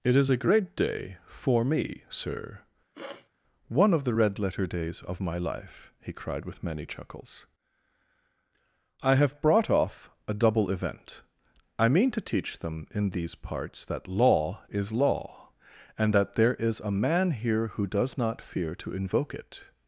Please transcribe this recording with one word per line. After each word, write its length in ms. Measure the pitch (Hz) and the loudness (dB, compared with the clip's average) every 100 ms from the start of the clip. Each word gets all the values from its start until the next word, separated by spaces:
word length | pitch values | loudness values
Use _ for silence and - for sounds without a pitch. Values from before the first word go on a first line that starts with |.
"It 120 | 123 | 4
is 160 | 131 135 | 4 4
a 80 | 127 | 2
great 380 | 120 214 180 - | 4 2 2 -2
day 420 | 78 - 92 92 - | 0 0 -8 -12 -18
for 400 | - - 120 123 | -4 2 2 2
me, 380 | 151 - - _ | 0 -2 -8 _
sir, 520 | - - 64 - - _ _ _ - - - _ _ _ _ _ | -8 -6 -6 -8 -14 _ _ _ -16 -14 -14 _ _ _ _ _
one 260 | 117 208 | 4 4
of 100 | 165 | 4
the 80 | 135 | 2
red 280 | 113 107 101 | 4 2 2
letter 280 | 98 - 92 | -2 -2 -2
days 340 | 90 82 82 | -2 -4 -6
of 200 | - 90 | -8 -4
my 160 | 90 87 | -4 -2
life," 560 | 85 53 - - - _ | -4 -6 -10 -20 -20 _
he 100 | - | -14
cried 320 | - - 71 | -10 -6 -6
with 200 | 90 - | -6 -8
many 220 | 87 78 | -6 -6
chuckles. 640 | 73 - 73 - - - - _ _ _ _ _ _ _ _ _ _ _ _ _ _ _ | -8 -12 -12 -14 -12 -14 -16 _ _ _ _ _ _ _ _ _ _ _ _ _ _ _
"I 140 | 135 | 2
have 260 | 135 143 - | 4 4 2
brought 280 | 151 202 - | 4 4 4
off 420 | 90 82 - - _ - | 4 2 -2 -20 _ -8
a 60 | |
double 360 | 104 113 110 95 | 2 4 4 0
event. 520 | 95 92 - - - _ _ _ _ _ - | 0 -4 -6 -16 -20 _ _ _ _ _ 0
I 80 | 113 | 4
mean 240 | 151 262 | 4 2
to 80 | 214 | 0
teach 400 | - 104 - - | -2 -2 -2 -8
them 280 | 82 80 80 | -6 -6 -6
in 200 | 101 101 | -2 0
these 240 | 92 82 | 0 -4
parts 500 | - - 69 76 - | -6 -6 -6 -6 -10
that 240 | - 71 - | -6 -8 -4
law 560 | 95 123 90 78 107 - | 2 4 4 0 -6 -6
is 240 | 101 101 | -4 -2
law, 600 | 110 139 73 - - - _ _ - - - | 0 0 0 -6 -16 -20 _ _ -20 -20 -2
and 160 | 107 | 2
that 200 | 104 101 | 4 2
there 220 | - 113 | 2 2
is 260 | - 113 110 | 2 -2 -2
a 100 | 101 | -2
man 400 | 98 127 170 185 | 0 0 0 0
here 360 | 120 117 110 113 | -2 0 0 -2
who 200 | - 101 | -2 -2
does 300 | 101 127 - | 0 -2 -2
not 240 | 113 - | -4 -4
fear 340 | - - 80 90 | -8 -4 -4 -6
to 100 | - | -8
invoke 400 | 95 95 117 147 | -4 0 0 0
it. 360 | - - - - _ | -8 -12 -20 -20 _